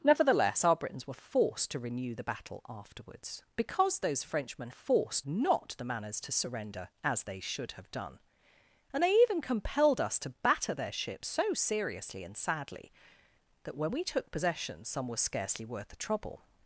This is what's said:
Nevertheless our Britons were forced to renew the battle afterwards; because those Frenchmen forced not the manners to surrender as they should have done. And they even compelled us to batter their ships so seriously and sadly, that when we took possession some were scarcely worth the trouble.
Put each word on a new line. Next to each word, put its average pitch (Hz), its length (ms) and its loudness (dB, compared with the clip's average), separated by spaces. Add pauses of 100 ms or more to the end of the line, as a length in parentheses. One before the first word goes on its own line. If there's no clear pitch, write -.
Nevertheless 269 600 6
our 170 120 6
Britons - 300 -8
were 135 80 -10
forced - 580 0
to 139 80 -4
renew 120 360 -4
the 113 80 -10
battle 101 440 -8
afterwards; - 760 -12 (120)
because - 440 2
those 151 240 0
Frenchmen 131 480 -4
forced - 560 2
not 202 540 0
the 120 60 -6
manners 107 360 -4
to - 120 -6
surrender 107 560 -4 (160)
as 131 180 2
they 95 160 -6
should - 340 -6
have - 200 -16
done. 80 260 -8 (760)
And 285 100 2
they 370 100 4
even 427 280 6
compelled 269 600 2
us - 180 0
to - 160 -8
batter - 400 0
their 120 180 -4
ships - 360 -6
so 381 240 0
seriously 117 720 -2
and 92 120 -8
sadly, - 540 -4 (720)
that 143 140 -10
when 156 160 -2
we 302 140 -2
took - 280 -2
possession 151 540 -2
some 131 200 -2
were 120 120 -4
scarcely - 480 0
worth 110 240 -8
the - 60 -16
trouble. - 480 -4 (220)